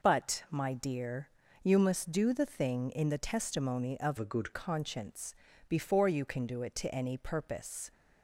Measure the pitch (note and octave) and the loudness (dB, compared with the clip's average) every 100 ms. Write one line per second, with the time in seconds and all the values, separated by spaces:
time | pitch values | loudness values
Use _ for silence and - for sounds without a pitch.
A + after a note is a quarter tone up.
0 | G3+ C#3 - - - D3 C3+ B2+ C3+ B2 | 6 4 2 -8 -4 -2 -2 -2 -4 -4
1 | A#2+ B2 C#3+ _ _ - F#3 G3 F#3+ F3+ | -4 -6 -10 _ _ -2 6 6 6 2
2 | - E3 A3 B3+ C#4+ - C3+ B2 B2+ - | -2 2 2 2 -2 0 0 0 -2 0
3 | D3+ D3 - A3+ - D#3+ C3+ B2 B2 C3 | 0 0 -2 -2 -2 -2 -2 -2 -2 -2
4 | D3 C3+ G#2 A#2 G#2+ - - D#3 D3 B2+ | -2 -2 -2 -2 -2 -6 -4 -4 -4 -6
5 | G2+ - - - - - - D#3+ - G3 | -8 -10 -14 -14 -20 -20 -2 -2 2 4
6 | G3 D3+ C3+ C3+ A#2+ B2 B2 - - C3 | 6 2 -2 -4 -2 -2 -4 -4 -4 -2
7 | B2+ B2+ - D#3+ - - - - - _ | -2 -4 -4 -4 -4 -8 -8 -12 -12 _
8 | _ _ | _ _